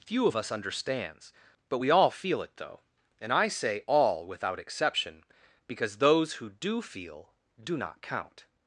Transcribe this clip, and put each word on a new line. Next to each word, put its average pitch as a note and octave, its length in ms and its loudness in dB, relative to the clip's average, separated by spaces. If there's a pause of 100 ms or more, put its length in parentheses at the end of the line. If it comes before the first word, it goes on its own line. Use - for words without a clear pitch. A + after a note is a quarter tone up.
few A#3+ 220 0
of C#3 100 4
us A2 160 -2
understands, G2 800 -6 (360)
but - 100 -2
we B2+ 140 0
all E3 200 8
feel D#3 320 -4
it D#2 140 -10
though, - 240 -12 (400)
and A2 120 -6
I F#3+ 160 2
say G#2+ 380 -2
all G#2+ 400 4
without F#2 340 -4
exception, F2 640 -4 (420)
because G#2+ 320 -6
those D#3 360 6
who A2+ 160 -10
do G#3 320 -4
feel D#2+ 480 -14 (320)
do E3+ 140 -4
not G2 260 -6
count. - 440 -6 (200)